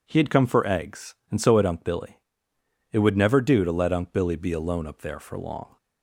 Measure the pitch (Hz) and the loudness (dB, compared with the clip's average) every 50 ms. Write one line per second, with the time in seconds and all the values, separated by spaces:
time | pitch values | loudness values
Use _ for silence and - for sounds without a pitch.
0 | _ _ - 160 156 - - 139 131 120 - 120 - 98 95 85 80 71 - - | _ _ 0 0 0 2 2 2 2 4 2 0 2 2 -2 -2 -4 -8 -14 -18
1 | - - - _ _ _ 101 101 - 127 117 107 98 92 85 82 _ - 85 85 | -18 -20 -20 _ _ _ -6 0 2 4 4 4 4 2 -2 -4 _ -6 -6 -6
2 | - - - _ _ _ _ _ _ _ _ _ _ _ _ _ _ _ - 110 | -8 -14 -20 _ _ _ _ _ _ _ _ _ _ _ _ _ _ _ 0 2
3 | 104 107 98 101 98 107 127 139 120 147 139 107 90 85 82 87 87 87 90 87 | 2 4 4 4 2 4 4 2 4 4 4 4 2 0 0 0 0 0 0 -2
4 | 87 _ - 101 92 87 85 78 87 92 82 78 80 85 87 87 80 78 71 _ | -4 _ -2 -2 -2 -2 -4 -4 -4 -6 -4 -4 -4 -4 -4 -4 -6 -8 -12 _
5 | - 78 71 76 - - - 95 87 82 76 - - _ _ _ _ _ _ _ | -12 -12 -12 -12 -14 -12 -12 -12 -10 -10 -10 -12 -12 _ _ _ _ _ _ _